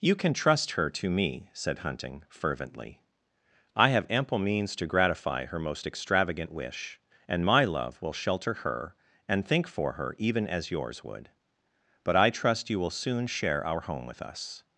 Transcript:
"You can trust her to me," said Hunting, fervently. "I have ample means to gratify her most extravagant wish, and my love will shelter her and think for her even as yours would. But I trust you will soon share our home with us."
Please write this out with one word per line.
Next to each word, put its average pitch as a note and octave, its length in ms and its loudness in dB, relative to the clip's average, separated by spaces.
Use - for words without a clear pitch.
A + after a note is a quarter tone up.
"You G3+ 120 6
can F#3 180 2
trust - 380 2
her D#2+ 180 0
to F#2 220 -2
me," F2 420 0
said - 260 -4
Hunting, C2+ 480 -6
fervently. C2 720 -6
"I A#2 140 6
have A2+ 200 2
ample B2 300 0
means G2+ 380 0
to F2 100 -2
gratify D#2 580 2
her E2 140 -6
most D2+ 260 -4
extravagant E2+ 680 0
wish, C#2 480 -8
and F2 180 0
my B2 200 6
love C2 360 -4
will D#2 120 -6
shelter G2 400 -2
her B1 300 -4
and G2 180 2
think E3 220 0
for C#2 260 -2
her C#2 240 -6
even A2 300 0
as E2+ 240 -4
yours B1+ 320 -4
would. G#1+ 280 -14
But F2 100 2
I G#2 160 8
trust - 400 0
you G#2 80 0
will F2 160 -2
soon B2 320 -2
share D2+ 400 -2
our E2 140 -2
home B1+ 260 -8
with A#1+ 160 -12
us." - 400 -12